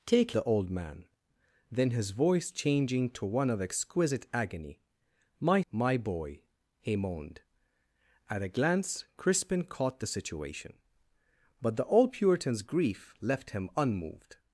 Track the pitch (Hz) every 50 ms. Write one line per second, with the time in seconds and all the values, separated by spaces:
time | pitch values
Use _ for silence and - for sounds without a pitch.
0 | _ - 226 240 233 240 - 110 - 120 110 104 95 90 92 90 85 78 73 85
1 | 87 _ _ _ _ _ _ _ _ _ _ _ _ _ 113 120 131 127 117 120
2 | 104 98 95 110 147 175 180 175 - - - - - 147 143 143 139 123 127 127
3 | 127 120 - - - 98 104 127 139 127 113 101 92 92 - - - _ - 180
4 | 170 147 135 120 - _ - 120 113 92 - 85 78 71 73 _ _ _ _ _
5 | _ _ _ _ _ _ _ _ 143 165 190 196 180 _ - 110 120 127 131 127
6 | 107 110 90 82 80 71 73 - _ _ _ _ _ _ _ _ _ 117 107 101
7 | 98 95 87 80 73 78 80 - _ _ _ _ _ _ _ _ _ _ _ _
8 | _ _ _ _ _ - 110 101 98 95 - 123 135 165 175 196 185 - - -
9 | - _ _ - - 180 190 - - - 185 180 175 - - - 131 131 - _
10 | - - - 101 - - 87 76 73 71 73 - - - - _ _ _ _ _
11 | _ _ _ _ _ _ _ _ _ _ _ _ 120 113 110 113 127 - - 220
12 | 262 254 - - 208 190 180 170 - 135 120 104 101 - 143 170 175 113 92 -
13 | - - - _ - 113 135 127 - - - 101 95 92 - 151 147 127 104 92
14 | 82 78 - - - _ - _ _ _